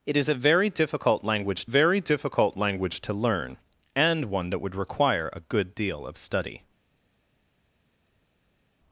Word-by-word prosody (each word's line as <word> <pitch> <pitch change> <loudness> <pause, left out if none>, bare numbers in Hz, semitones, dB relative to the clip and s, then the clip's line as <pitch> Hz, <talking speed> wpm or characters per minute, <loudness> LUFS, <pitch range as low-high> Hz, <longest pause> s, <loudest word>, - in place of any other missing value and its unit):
It 145 - 0
is 145 - +4
a 150 - +3
very 165 +10 +4
difficult 155 - +1
language 100 -3 -2
very 165 +11 +4
difficult 150 - 0
language 95 -4 -2
to 105 - -4
learn, 100 - -2 0.4
and 160 0 +3
one 95 -3 -4
that - - -2
would 95 -1 -7
require 100 -1 0
a - - -13
good 95 +3 -3
deal 100 -9 -4
of - - -12
study. - - -4
110 Hz, 140 wpm, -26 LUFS, 95-150 Hz, 0.4 s, is